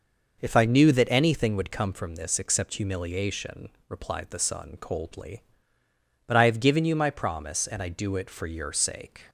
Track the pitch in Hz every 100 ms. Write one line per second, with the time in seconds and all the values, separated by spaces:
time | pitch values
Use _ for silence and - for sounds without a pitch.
0 | _ _ _ _ 120 120 113 127 156 127
1 | 117 123 160 147 113 104 92 - 101 -
2 | 87 85 82 - - - 95 - 101 92
3 | 85 90 101 - - - 101 _ _ -
4 | - 82 85 90 - 87 80 - - 85
5 | 82 - 90 101 _ _ _ _ _ _
6 | _ _ - 120 117 113 135 151 165 156
7 | 147 - 98 80 73 - - 104 90 87
8 | 104 95 95 - 85 80 76 - - -
9 | - - -